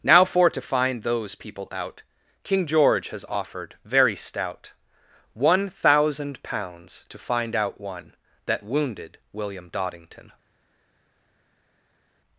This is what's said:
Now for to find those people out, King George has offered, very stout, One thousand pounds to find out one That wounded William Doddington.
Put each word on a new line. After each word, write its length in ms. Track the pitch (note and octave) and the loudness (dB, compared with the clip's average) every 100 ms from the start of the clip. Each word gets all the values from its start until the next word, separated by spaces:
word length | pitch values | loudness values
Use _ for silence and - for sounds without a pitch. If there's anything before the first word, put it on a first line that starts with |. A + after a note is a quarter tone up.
Now 220 | B2 E3 | 8 6
for 240 | F#3 F3+ F3 | 6 4 2
to 120 | - | 2
find 420 | - C3 B2+ B2 | -4 0 0 -2
those 320 | A#2+ A#2+ G#2 | -2 -2 -2
people 320 | - G#2+ G2 F#2+ | -8 -10 -10 -8
out, 300 | F#2+ F2+ - _ _ _ _ | -6 -8 -10 _ _ _ _
King 220 | - G3 | -2 0
George 440 | D#3 D#3 C#3 G#2 - | 2 4 6 4 -2
has 140 | G2+ | -12
offered, 500 | - G#2 F#2+ F#2 F2 - | -6 -6 -4 -10 -12 -16
very 300 | G2+ C3 B2+ | -2 2 2
stout, 560 | G2 - G2+ F#2 F2 - _ _ _ _ _ _ | 0 -8 -6 -6 -8 -18 _ _ _ _ _ _
One 340 | A2 C#3+ F#3 G3 | 0 2 2 0
thousand 720 | - D#3 D3 D3+ C#3 C#3+ C3+ | 0 4 4 2 -2 -8 -10
pounds 640 | - A#2 F#2 E2+ F2 - - | -8 -6 -6 -12 -18 -20 -18
to 100 | - | -16
find 360 | - A#2+ A#2 | -4 -2 0
out 240 | A2 G#2 - | 0 -2 -4
one 360 | G2+ F2+ E2+ _ _ _ - | -10 -10 -14 _ _ _ -4
That 160 | A2 | -4
wounded 560 | G#2 C#3+ C#3+ F#2 E2 - _ | -2 -2 -2 -4 -12 -16 _
William 380 | G#2+ G#2 F#2+ F2 | -6 -6 -8 -6
Doddington. 640 | G#2 F#2 F2 E2 - - _ _ _ _ _ _ _ _ _ _ _ _ _ _ _ _ _ _ _ _ | -4 -4 -6 -18 -20 -20 _ _ _ _ _ _ _ _ _ _ _ _ _ _ _ _ _ _ _ _